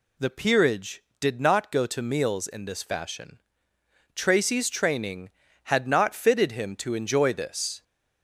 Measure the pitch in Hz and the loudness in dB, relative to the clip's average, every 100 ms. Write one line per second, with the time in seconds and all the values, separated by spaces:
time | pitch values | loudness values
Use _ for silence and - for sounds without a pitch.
0 | _ _ 131 - 214 226 151 104 95 - | _ _ -6 -2 2 6 4 2 -8 -16
1 | _ _ 143 120 147 202 - 143 123 - | _ _ -2 2 2 2 2 -2 -2 -4
2 | 120 143 127 98 101 104 98 95 - 90 | -4 0 0 -2 -6 -10 -10 -10 -6 -6
3 | 82 - - - _ _ _ _ _ _ | -6 -12 -16 -20 _ _ _ _ _ _
4 | _ - - 190 202 247 240 - 175 135 | _ -4 2 4 2 -2 -2 -2 0 0
5 | 104 92 92 _ _ _ - 135 123 143 | -4 -8 -14 _ _ _ 0 0 2 2
6 | - - 220 240 165 110 101 98 127 113 | 2 2 2 4 0 -2 -8 -6 -4 -4
7 | 110 135 143 107 80 - - - _ _ | 0 2 2 0 -6 -6 -8 -8 _ _
8 | _ _ | _ _